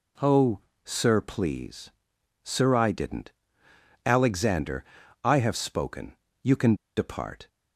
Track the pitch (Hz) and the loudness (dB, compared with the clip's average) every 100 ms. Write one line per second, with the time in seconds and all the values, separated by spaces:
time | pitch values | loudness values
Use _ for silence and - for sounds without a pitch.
0 | _ _ 143 139 131 101 _ _ - - | _ _ 4 4 4 0 _ _ -10 0
1 | 120 110 - - 87 65 60 - - _ | 2 2 0 -4 -4 -4 -10 -16 -20 _
2 | _ _ _ _ - - 131 123 113 - | _ _ _ _ -10 0 2 2 2 -2
3 | 71 60 - _ _ _ _ _ _ _ | -6 -8 -12 _ _ _ _ _ _ _
4 | 131 123 127 90 110 87 73 67 - - | 0 2 2 0 0 0 -2 -8 -12 -20
5 | - _ 120 143 117 - - - 67 - | -20 _ 0 2 2 -4 -6 -4 -6 -8
6 | 52 _ _ _ 123 135 120 107 _ - | -14 _ _ _ -2 2 2 2 _ -6
7 | - - 57 - - _ _ | -4 -8 -10 -12 -20 _ _